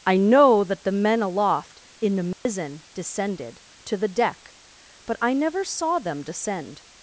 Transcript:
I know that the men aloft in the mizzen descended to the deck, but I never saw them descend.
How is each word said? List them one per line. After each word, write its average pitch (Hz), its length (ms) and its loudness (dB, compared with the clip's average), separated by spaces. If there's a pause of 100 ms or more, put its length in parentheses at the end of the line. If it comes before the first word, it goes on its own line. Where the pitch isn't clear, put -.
I 190 120 4
know 220 460 6
that 190 200 -4
the 190 80 0
men 208 300 2
aloft 185 600 -2 (180)
in 202 160 0
the 185 80 -2
mizzen 175 600 -6 (100)
descended 185 680 -8 (240)
to 214 120 -4
the 202 120 -2
deck, 202 460 -2 (520)
but 226 140 -4
I 240 120 2
never 311 320 -2
saw 339 340 -4
them 156 240 -6
descend. 156 600 -8 (200)